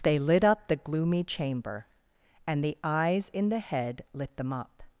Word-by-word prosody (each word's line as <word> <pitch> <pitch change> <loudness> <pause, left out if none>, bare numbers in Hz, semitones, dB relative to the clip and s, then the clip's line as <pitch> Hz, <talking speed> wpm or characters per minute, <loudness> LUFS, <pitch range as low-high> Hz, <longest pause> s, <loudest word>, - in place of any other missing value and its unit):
They 155 -3 +5
lit 165 +7 +4
up 210 0 +5
the 160 -4 +2
gloomy 160 +5 0
chamber, 125 -10 -4 0.6
and 150 -2 0
the 150 0 -1
eyes 165 +5 +1
in 200 +2 0
the 225 +1 0
head 125 - -4
lit 140 0 -8
them 135 0 -4
up. 125 -3 -8
155 Hz, 180 wpm, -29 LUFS, 135-175 Hz, 0.6 s, They